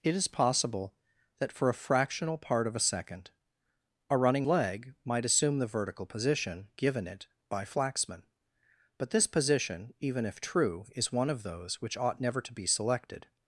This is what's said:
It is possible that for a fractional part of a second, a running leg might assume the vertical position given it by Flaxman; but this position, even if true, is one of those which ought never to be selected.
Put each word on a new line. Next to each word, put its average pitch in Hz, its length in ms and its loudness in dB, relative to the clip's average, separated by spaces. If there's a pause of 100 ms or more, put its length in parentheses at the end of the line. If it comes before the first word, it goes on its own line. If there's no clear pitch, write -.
It 165 120 2
is 185 120 0
possible 120 640 0 (440)
that - 140 -4
for 135 180 2
a 120 40 2
fractional 143 640 0
part 117 300 0
of 113 80 -4
a 117 40 -2
second, 90 520 -2 (760)
a 139 80 4
running 127 280 4
leg 127 500 0 (100)
might 120 200 0
assume 143 340 4
the 127 80 2
vertical 101 380 -2
position 104 720 -2
given 127 320 0
it 95 200 -12 (220)
by 101 160 -4
Flaxman; 131 580 -2 (720)
but - 140 -4
this 214 160 4
position, 131 760 0
even 127 240 -2
if - 160 -6
true, 98 520 0
is - 200 -4
one 127 160 2
of 123 140 -4
those 90 380 -8
which 110 160 -6
ought 123 220 -2
never 127 220 0
to - 120 -14
be 98 140 -6
selected. - 600 -2 (200)